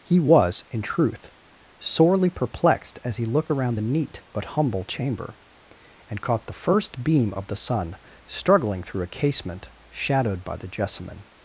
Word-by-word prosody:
He 180 0 +4
was, 150 - +5
in 115 - -4
truth, - - -2 0.5
sorely 180 +3 +5
perplexed 125 -9 0
as 120 -4 -1
he 115 - -2
looked 155 +7 0
around 130 -5 0
the 105 - -3
neat 140 +7 -2
but - - -7
humble 130 -12 0
chamber, - - -5 0.7
and 105 - -8
caught 115 -2 -2
the - - -10
first 180 - 0
beam 130 -11 +2
of 95 0 -8
the 105 - -5
sun 95 -6 +1 0.3
struggling 95 -4 +2
through 95 - -6
a 90 - -5
casement 95 - -3 0.2
shadowed 115 -10 -1
by 90 - -7
the - - -12
jessamine. - - -4
120 Hz, 165 wpm, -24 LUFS, 100-150 Hz, 0.7 s, was